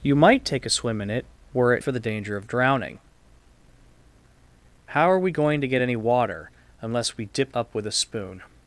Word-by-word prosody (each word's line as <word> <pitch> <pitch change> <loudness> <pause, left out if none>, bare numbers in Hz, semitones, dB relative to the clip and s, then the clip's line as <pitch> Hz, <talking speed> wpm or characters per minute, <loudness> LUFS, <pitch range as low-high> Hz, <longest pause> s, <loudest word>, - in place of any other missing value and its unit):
"You 140 +1 +3
might 220 - +7
take 135 -4 -2
a - - -5
swim 115 -2 0
in 100 - -6
it 125 +4 -4 0.3
were 125 -1 +4
it 120 - -1
for 140 - -3
the 125 - -4
danger 105 -2 -5
of 100 +1 -11
drowning." 125 +1 +1 1.9
"How 165 +5 +3
are 185 - +5
we 185 0 +1
going 150 -2 +1
to 135 - -1
get 130 -1 +2
any 125 -1 0
water 120 +1 0 0.3
unless 115 0 -3
we 115 -3 -8
dip 135 +5 -3
up 120 -1 -3
with 105 0 -5
a - - -6
spoon?" 95 -3 -2
120 Hz, 200 wpm, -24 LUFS, 110-135 Hz, 1.9 s, might